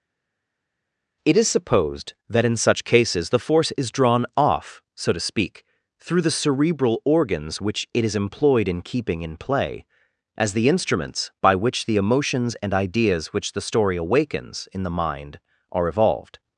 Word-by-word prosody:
It 155 - +5
is 225 0 +5
supposed 70 -1 0 0.2
that 115 0 +2
in 115 -1 +2
such 110 - +2
cases 100 -8 +3
the 125 - +1
force 160 +1 +3
is 130 -6 -4
drawn 120 -2 +3
off, - - +1
so - - -1
to - - -4
speak, - - -3 0.4
through 175 +2 0
the 165 -2 +1
cerebral 140 -4 +1
organs 135 - 0
which 105 +1 -3
it 120 -1 +1
is 110 -1 -2
employed 110 +2 +2
in 90 -1 -4
keeping 105 -5 -5
in 80 -1 -9
play, - - -3 0.5
as 110 -2 0
the 115 +4 +3
instruments 180 +4 -1
by 95 -1 +6
which 120 +6 -1
the 110 -2 +1
emotions 120 +2 +1
and 100 -1 -3
ideas 95 -3 0
which - - -3
the - - -6
story 95 -4 0
awakens 85 -1 -2
in 95 0 -7
the 90 - -4
mind 80 -4 -5 0.3
are 85 -2 0
evolved. 110 +4 0
110 Hz, 165 wpm, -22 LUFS, 90-130 Hz, 0.5 s, by